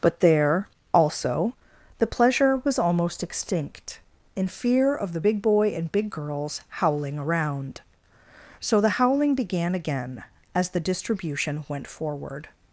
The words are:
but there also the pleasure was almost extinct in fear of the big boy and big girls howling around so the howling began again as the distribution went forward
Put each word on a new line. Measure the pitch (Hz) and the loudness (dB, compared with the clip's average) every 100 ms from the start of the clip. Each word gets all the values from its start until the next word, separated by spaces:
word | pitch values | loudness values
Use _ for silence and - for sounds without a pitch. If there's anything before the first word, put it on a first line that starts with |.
but | 175 - | 2 4
there | 170 156 151 170 202 _ _ | 4 6 4 0 -2 _ _
also | 180 151 - 131 139 208 - _ _ - - | 4 4 0 -2 0 -2 -4 _ _ -20 -2
the | 208 | -2
pleasure | - 240 254 269 262 | 4 4 4 2 2
was | 277 254 | 0 0
almost | 175 175 175 - | 2 2 0 -4
extinct | 170 - - 170 143 - - - _ _ _ | -8 -8 -4 -4 -4 -10 -16 -18 _ _ _
in | - 190 | -4 -4
fear | - 240 254 269 | -2 0 2 2
of | 285 185 | 0 -4
the | 170 | 0
big | 202 214 | 0 2
boy | 220 208 214 | 2 4 2
and | - 165 | 0 -2
big | 202 214 | -2 -2
girls | 156 147 143 147 - - | -6 -6 -4 -6 -8 -12
howling | - 170 147 143 147 | 0 2 2 -2 -4
around | 143 170 151 139 135 - _ _ _ _ _ - - - | -2 0 0 -4 -8 -12 _ _ _ _ _ -20 -20 -14
so | - 214 | 0 2
the | 208 | 4
howling | - 247 277 294 | 2 2 4 2
began | 269 208 180 170 | 0 0 -2 0
again | 180 160 139 127 127 - _ _ | -2 -2 -4 -6 -10 -14 _ _
as | 180 180 | -2 0
the | 175 | -2
distribution | 165 185 - 214 165 143 - 147 147 | -2 -4 -2 -4 -2 -4 -4 -6 -6
went | 143 - | -8 -8
forward | - 156 147 135 139 151 _ _ | -8 -6 -6 -8 -10 -14 _ _